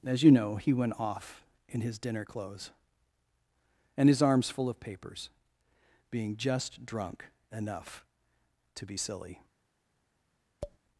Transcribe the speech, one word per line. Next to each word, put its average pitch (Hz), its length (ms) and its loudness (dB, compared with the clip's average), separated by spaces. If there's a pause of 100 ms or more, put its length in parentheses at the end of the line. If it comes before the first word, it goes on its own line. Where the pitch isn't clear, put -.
As 127 180 0
you 156 80 12
know, 107 240 6
he 120 180 0
went 123 260 -2
off - 460 -8 (220)
in 120 140 -6
his 110 180 -8
dinner 110 260 -6
clothes, 101 460 -12 (1200)
and 135 140 6
his 135 120 4
arms 135 280 4
full 127 200 -4
of 117 100 -10
papers, - 500 -14 (800)
being 110 280 -4
just 127 480 -4
drunk 107 400 -8 (260)
enough 107 520 -10 (720)
to - 100 -14
be 101 120 -10
silly. 92 460 -10 (1600)